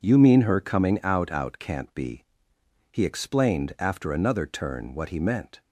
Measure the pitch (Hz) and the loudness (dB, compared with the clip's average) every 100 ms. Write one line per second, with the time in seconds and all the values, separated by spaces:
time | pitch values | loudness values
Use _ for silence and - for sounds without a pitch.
0 | 95 139 139 127 110 98 - 98 92 101 | 4 8 8 8 4 0 0 0 0 0
1 | 95 92 82 78 65 - - 73 58 - | 0 -2 -2 -6 -8 -10 -8 -8 -8 -10
2 | 64 55 _ _ _ _ _ _ _ - | -10 -10 _ _ _ _ _ _ _ -4
3 | 92 - - 135 127 80 71 - 95 95 | -4 -4 -6 0 0 0 -4 -4 -6 -4
4 | 78 76 107 107 73 - 76 62 57 67 | -6 -2 -2 -2 -6 -8 -8 -8 -10 -10
5 | 80 85 90 117 - - _ | -8 -4 -2 -4 -8 -20 _